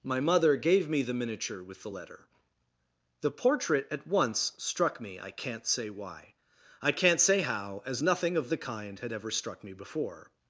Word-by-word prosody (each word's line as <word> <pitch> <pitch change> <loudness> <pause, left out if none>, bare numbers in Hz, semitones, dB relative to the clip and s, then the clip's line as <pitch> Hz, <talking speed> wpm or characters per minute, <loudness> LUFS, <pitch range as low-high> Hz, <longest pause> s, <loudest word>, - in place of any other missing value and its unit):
My 130 -1 -2
mother 165 0 +5
gave 175 +3 +3
me 150 -3 +1
the 125 0 -4
miniature 115 -6 -4
with 95 +1 -15
the - - -8
letter. - - -13 0.9
The - - 0
portrait 205 - +1
at 150 -1 -6
once 145 - +2
struck - - -1
me 95 -4 -11
I 95 - -10
can't 115 +2 -8
say 115 -4 +1
why, 100 -3 -13 0.5
I 145 +1 +3
can't 175 0 +5
say 195 0 +7
how 100 - -4
as 130 -2 -4
nothing 180 -1 +1
of 150 -6 -1
the 165 - 0
kind 105 -5 -9
had 120 -2 -7
ever 110 0 -7
struck 110 - -4
me 100 - -13
before. 100 +1 -8
125 Hz, 190 wpm, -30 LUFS, 105-165 Hz, 0.9 s, say